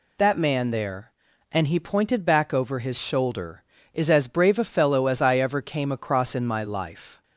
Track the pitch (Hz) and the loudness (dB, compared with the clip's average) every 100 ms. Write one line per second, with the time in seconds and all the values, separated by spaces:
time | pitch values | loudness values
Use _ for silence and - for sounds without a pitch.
0 | _ - 202 202 156 131 123 113 104 95 | _ 0 2 2 0 0 0 -2 -4 -8
1 | 107 _ _ _ _ 160 147 170 - 202 | -14 _ _ _ _ -2 0 -2 0 -2
2 | 214 247 170 156 151 135 123 131 131 123 | 0 0 2 2 2 -2 -2 -6 -6 -6
3 | - 135 127 110 85 82 _ _ _ - | -2 -2 0 -4 -10 -12 _ _ _ -4
4 | 156 151 127 170 180 208 226 - 147 135 | 2 2 2 2 2 2 -2 0 2 2
5 | 131 127 135 127 131 139 - 156 139 135 | 2 2 2 2 0 -4 -6 -6 -4 -6
6 | - 131 127 127 120 110 107 101 85 - | -2 0 0 -4 -2 -4 -4 -6 -8 -12
7 | - - _ | -20 -20 _